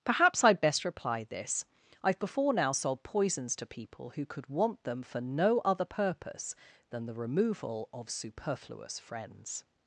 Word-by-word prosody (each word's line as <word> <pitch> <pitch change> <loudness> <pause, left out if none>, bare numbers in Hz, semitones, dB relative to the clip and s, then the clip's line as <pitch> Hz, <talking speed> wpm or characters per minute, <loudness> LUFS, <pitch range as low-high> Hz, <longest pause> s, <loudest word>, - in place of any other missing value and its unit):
"Perhaps 350 -4 +6
I'd 215 -6 +10
best 155 -2 +4
reply 120 -10 -3
this - - -3 0.4
I've 190 0 +3
before 275 +7 +1
now 135 - +3
sold 135 -1 0
poisons 175 - +1
to 120 - -8
people 115 +1 -13
who 145 +2 -5
could 140 - -11
want 205 +11 0
them 125 0 -4
for 120 - -6
no 170 - +3
other 190 -3 +2
purpose 190 -1 -3 0.4
than 115 0 -7
the 120 - -8
removal 120 - -1
of 120 -2 -11
superfluous 110 -1 -6
friends." - - -9
145 Hz, 160 wpm, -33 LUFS, 120-200 Hz, 0.4 s, I'd